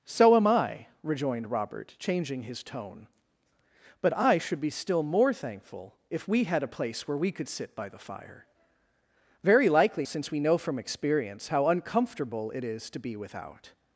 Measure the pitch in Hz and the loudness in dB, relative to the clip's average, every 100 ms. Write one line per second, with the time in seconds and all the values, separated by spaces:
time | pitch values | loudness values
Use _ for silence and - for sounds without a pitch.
0 | - - 233 233 208 233 117 110 - _ | -14 6 8 8 6 4 2 -6 -14 _
1 | 156 143 139 120 110 113 104 107 - - | -6 -2 -2 -2 -4 -4 -4 -8 -12 -8
2 | - 180 139 131 113 120 - 131 101 92 | -4 -2 -2 -6 -8 -12 -10 -10 -10 -14
3 | 110 _ _ _ _ _ _ _ - _ | -20 _ _ _ _ _ _ _ -20 _
4 | 180 165 262 175 - 151 147 - - 170 | 0 4 4 2 0 -4 -4 -4 -2 0
5 | 151 180 269 240 131 98 _ 95 95 _ | 2 4 4 2 -6 -8 _ -14 -14 _
6 | _ 160 - 233 180 165 131 - 123 113 | _ -8 0 0 2 -2 -2 -4 -6 -6
7 | - 143 190 - 139 - 135 - 101 92 | -6 -2 -2 -2 -10 -8 -10 -8 -10 -12
8 | - 98 95 - _ _ _ _ _ _ | -14 -14 -14 -20 _ _ _ _ _ _
9 | _ _ _ _ 170 233 233 156 202 - | _ _ _ _ 4 6 6 6 4 2
10 | 139 156 139 151 151 170 - 131 - - | -4 -6 -4 0 2 2 0 -6 -8 -6
11 | 147 151 104 101 - 147 143 175 - 226 | -2 0 -2 -12 -4 0 2 0 0 -2
12 | 247 - 131 110 110 131 123 110 - 139 | -2 -6 -6 -6 -6 -6 -6 -8 -10 -10
13 | 120 107 101 95 76 73 - _ _ | -10 -10 -10 -12 -14 -16 -20 _ _